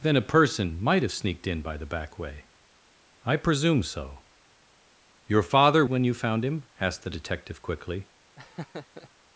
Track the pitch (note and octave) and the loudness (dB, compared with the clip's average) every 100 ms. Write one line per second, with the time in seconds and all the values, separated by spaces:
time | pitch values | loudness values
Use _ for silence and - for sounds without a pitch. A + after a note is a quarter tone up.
0 | D#3 C#3+ - D#3+ D3+ - F#2 D#2+ A2+ F#3 | 4 2 4 4 4 2 -4 -2 0 2
1 | A2+ - G2+ E2+ - E2 D#2 D2+ D2 D#2+ | 0 -2 -4 -2 -4 -4 -6 -8 -6 -6
2 | D2+ - D#2 D2 - _ _ _ _ _ | -8 -10 -10 -10 -18 _ _ _ _ _
3 | _ _ - D3 E3+ C#3+ E3 D3 F2+ - | _ _ -2 0 0 2 2 2 0 -8
4 | C#2 C#2+ _ _ _ _ _ _ _ _ | -12 -14 _ _ _ _ _ _ _ _
5 | _ _ - G#2 G2 C#3 C#3+ D#3 C#3 B2+ | _ _ 0 0 4 6 6 6 2 2
6 | B2 A#2 A#2 A2 B2+ D#3 - - F#2 F2 | 0 0 -2 0 -2 -6 -10 -4 -4 -4
7 | - E2+ - F2 - E2+ - E2 - F2+ | -8 -10 -6 -8 -8 -12 -8 -8 -6 -8
8 | G2 _ _ - - - D#3 D#3+ - - | -10 _ _ -20 -18 -14 -12 -14 -16 -20
9 | - _ _ | -20 _ _